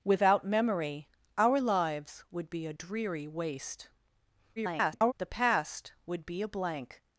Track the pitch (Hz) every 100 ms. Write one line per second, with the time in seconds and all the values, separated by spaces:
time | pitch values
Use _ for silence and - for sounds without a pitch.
0 | 202 196 190 202 190 214 233 185 151 147
1 | - _ _ - 226 277 247 190 165 151
2 | 147 - - 175 165 170 160 156 170 214
3 | 214 160 147 160 165 135 - - - _
4 | _ _ _ _ _ 226 220 214 175 156
5 | 233 - 180 - 247 190 151 - - _
6 | - 175 156 175 214 202 180 156 123 -
7 | _